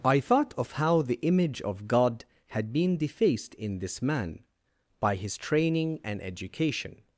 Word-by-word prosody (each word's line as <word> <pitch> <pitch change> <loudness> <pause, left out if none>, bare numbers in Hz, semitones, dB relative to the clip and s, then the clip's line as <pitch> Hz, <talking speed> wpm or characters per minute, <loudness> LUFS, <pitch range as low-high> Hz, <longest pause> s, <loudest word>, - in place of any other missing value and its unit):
I 135 +1 +6
thought 250 - +3
of 125 +1 -4
how 160 +2 +4
the 125 -4 -2
image 170 -4 +2
of 105 +1 -6
God 120 -1 +3 0.2
had 110 +1 -4
been 180 +3 +2
defaced 150 - 0
in 100 -3 -6
this 95 0 -6
man, 125 - -2 0.5
by 105 -1 +2
his 100 +1 -5
training 160 0 +1
and 105 -2 -5
education. 95 - -4
125 Hz, 160 wpm, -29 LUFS, 105-160 Hz, 0.5 s, I